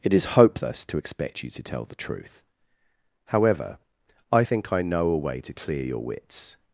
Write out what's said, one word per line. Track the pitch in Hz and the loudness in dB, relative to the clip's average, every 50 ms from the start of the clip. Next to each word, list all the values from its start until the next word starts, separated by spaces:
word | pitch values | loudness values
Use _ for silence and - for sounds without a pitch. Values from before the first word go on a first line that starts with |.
| - | 2
"It | 104 98 | 4 4
is | 95 - - - | 4 2 4 8
hopeless | 127 120 107 - - - 60 58 - - | 8 8 8 6 -2 -8 -6 -6 -8 -8
to | - - | -6 -6
expect | 78 - - - - 73 - _ - - | -4 -4 -4 -6 -4 -8 -8 _ -10 -10
you | 62 | -10
to | - - | -10 -10
tell | - - - 62 57 | -10 -8 -8 -8 -8
the | - - | -10 -10
truth. | - - - 55 - - - - - _ _ _ _ _ _ _ _ _ _ _ _ _ _ _ _ _ | -12 -8 -8 -8 -10 -10 -18 -20 -20 _ _ _ _ _ _ _ _ _ _ _ _ _ _ _ _ _
However, | - - 107 110 113 101 73 57 - - - _ _ _ _ _ _ _ _ _ _ | 0 2 4 6 4 4 2 -2 -10 -10 -16 _ _ _ _ _ _ _ _ _ _
I | - 117 | 2 2
think | 120 - 120 110 101 - 98 | 4 4 0 -2 0 -2 -2
I | 92 | -2
know | 90 87 87 85 85 85 | 0 0 0 0 2 2
a | 82 | 0
way | 78 71 71 64 65 | 0 -2 -4 -6 -6
to | - - - | -10 -12 -12
clear | - - - 78 69 65 | -10 -6 -6 -4 -4 -4
your | 64 64 57 58 | -4 -6 -6 -6
wits. | 60 - - _ _ - - - - - _ _ _ | -8 -10 -10 _ _ -8 -8 -8 -8 -10 _ _ _